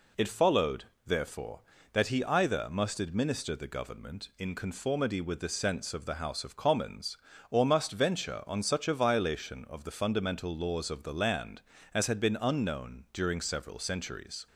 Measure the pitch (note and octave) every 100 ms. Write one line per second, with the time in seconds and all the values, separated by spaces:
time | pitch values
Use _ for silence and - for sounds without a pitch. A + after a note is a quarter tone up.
0 | _ - G#2+ - F3+ B2+ D#2 C2 - _
1 | - E2+ C#2+ - A#1 - _ - - G#2+
2 | G#2+ B2+ - D#3+ F3 E2+ A#1 F2+ G#2 -
3 | F2+ F#2+ D3 C3 - D2 C#2+ B1+ B1+ A1
4 | A1 F#2 - _ F#2 F2+ F#2+ - C3 C#3+
5 | C3 G2 F2 E2+ E2+ - G#2 F2+ - E2
6 | D2+ D2+ D#2 - - - C#3+ D3 A#1 G1+
7 | - - - - - A#2 C3 D#3 - G2+
8 | D#3 F3+ - A1 - G2 G2+ D3+ - C#3+
9 | A#2+ A#2 F2 D2 - C2 - D#2 D2 -
10 | G#2 G#2+ F#2+ F2+ F2+ D#2+ F2 E2+ D#2 D2+
11 | D2 D2+ G#2+ E2 A1+ G#1 _ - - G#2+
12 | G#2 G#2+ A2 G#2+ A#2+ D3+ F#2+ C#2 B1 B1+
13 | - - F2+ E2+ - D2 - - - F#2
14 | - A1 - - -